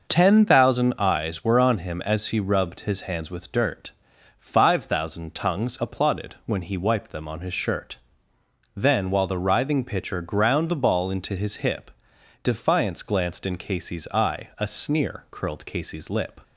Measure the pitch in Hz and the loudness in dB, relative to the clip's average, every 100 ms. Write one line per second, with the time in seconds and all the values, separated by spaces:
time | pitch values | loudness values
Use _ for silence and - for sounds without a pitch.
0 | _ 165 185 214 214 139 131 123 123 - | _ 6 8 8 8 8 6 4 0 2
1 | 98 82 78 85 113 123 127 107 90 87 | 2 2 -2 -4 2 4 4 2 -2 -6
2 | - 107 - 110 98 98 90 - - 98 | -2 -2 0 -2 2 2 0 -4 -6 -4
3 | - 85 80 - - 120 104 - - _ | -4 -6 -6 -10 -4 -2 -2 -4 -16 _
4 | _ _ - _ - 113 139 175 - 85 | _ _ -20 _ 0 4 4 2 -2 -2
5 | 80 85 82 - 98 87 120 - 117 - | -2 -6 -10 -4 -2 -2 -4 -4 -8 0
6 | 147 104 - - - 101 87 95 95 113 | 0 0 -8 -14 -4 -4 -2 -2 0 0
7 | - 80 78 78 90 - - 87 - - | -4 -10 -8 -8 -6 -4 -2 -2 -6 -20
8 | _ _ _ _ _ _ _ - 127 123 | _ _ _ _ _ _ _ -2 0 2
9 | 95 98 95 92 92 101 135 143 120 98 | 0 0 0 0 2 0 2 -2 -2 -4
10 | - 90 87 101 110 139 160 165 120 90 | -4 -8 -2 0 2 2 0 0 2 2
11 | 92 95 - 92 101 - 131 80 - _ | 0 -4 -4 -4 -4 -2 -4 -4 -12 _
12 | _ _ _ _ - 113 - 175 110 85 | _ _ _ _ -2 0 2 2 0 -4
13 | - 101 87 - 98 87 - 92 - 85 | -2 0 0 -2 -6 -6 -4 -6 -4 -8
14 | - 87 87 76 - - 104 - - 156 | -4 0 0 -2 -12 -6 -4 -4 -2 0
15 | 110 - _ - 87 76 - 90 82 80 | -2 -6 _ -6 -6 -6 -8 -8 -6 -10
16 | - 104 - - _ | -4 -4 -4 -10 _